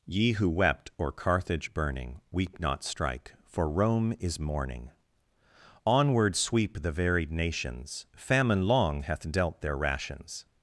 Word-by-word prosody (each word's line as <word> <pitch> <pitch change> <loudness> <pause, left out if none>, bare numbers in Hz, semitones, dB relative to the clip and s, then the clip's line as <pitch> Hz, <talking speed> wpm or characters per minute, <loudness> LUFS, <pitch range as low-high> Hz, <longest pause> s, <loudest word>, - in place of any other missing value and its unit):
Ye 110 +9 +2
who 105 -4 +2
wept 95 +4 +2
o'er - - -1
Carthage 90 -3 -1
burning, 65 -5 -5
Weep 90 0 -3
not 70 -5 -2
strike! 60 -1 -4
for 80 - -2
Rome 110 +7 +2
is 85 -3 -3
mourning! 65 -5 -5 0.9
Onward 125 - +5
sweep 115 -4 +1
the 85 -2 -2
varied 90 -1 +1
nations! 80 -7 -4
Famine 120 -8 +3
long 95 - +3
hath 75 +1 -5
dealt - - 0
their 75 -2 -3
rations. 70 -1 -4
85 Hz, 135 wpm, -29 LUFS, 75-105 Hz, 0.9 s, Onward